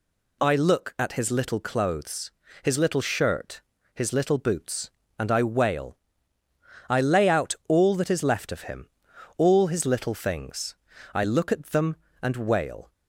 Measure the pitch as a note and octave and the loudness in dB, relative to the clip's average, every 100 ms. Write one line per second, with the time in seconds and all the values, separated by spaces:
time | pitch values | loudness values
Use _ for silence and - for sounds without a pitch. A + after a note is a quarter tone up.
0 | _ _ _ _ C#3+ D3 E3 E3+ - - | _ _ _ _ 2 4 4 2 0 -6
1 | B2 - A2 B2 B2+ A2 - A#2+ G2 D#2 | -4 -2 -2 -2 -2 -4 -4 -2 -2 -2
2 | - - - _ _ - D3 C3+ D#3+ C#3 | -8 -12 -12 _ _ -6 -4 0 0 0
3 | - - C3+ E2+ - - _ _ _ - | -2 0 0 0 -6 -20 _ _ _ -6
4 | A#2 B2 C3+ C#3+ B2+ F2 - - - _ | -2 -2 0 0 0 -2 -6 -12 -12 _
5 | _ - A2 A#2 A#2+ A#2+ A#2 D#2 B1+ _ | _ -8 0 0 2 2 0 0 -8 _
6 | _ _ _ _ _ _ _ - - B2+ | _ _ _ _ _ _ _ -20 -2 0
7 | C3+ F3+ G3 D#3+ B2 - - D#3+ F#3+ F#3+ | 4 4 4 2 0 -8 2 4 4 2
8 | F3 F3 C#3+ A2+ - - - C2 - _ | 0 0 0 0 -4 -12 -10 -12 -14 _
9 | _ - - - E3+ F#3+ F#3 E3+ C#3 B2 | _ -20 -16 2 4 6 4 0 0 0
10 | - A2 G2+ E2 C2 - - - _ - | -2 -4 -4 -4 -8 -10 -12 -14 _ -20
11 | - G2+ G#2 B2+ E3+ F#3 - D3+ D#3+ D#3 | -8 -4 0 0 0 -4 -2 -2 -2 -6
12 | _ _ B2+ B2 A2 G#2+ C#2+ A1+ - _ | _ _ -6 -4 0 0 -2 -10 -18 _